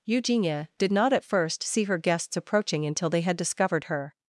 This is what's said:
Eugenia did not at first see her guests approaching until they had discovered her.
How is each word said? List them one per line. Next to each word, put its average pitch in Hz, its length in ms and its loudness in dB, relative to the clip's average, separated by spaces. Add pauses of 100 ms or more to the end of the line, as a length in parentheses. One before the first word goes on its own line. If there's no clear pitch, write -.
Eugenia 220 720 0
did 196 140 0
not 220 220 4
at 226 100 2
first 165 400 -2
see - 200 0
her 190 140 0
guests 170 380 -2
approaching 170 500 0
until 151 240 -2
they 170 120 2
had 175 160 -2
discovered 175 480 -2
her. 143 300 -6 (200)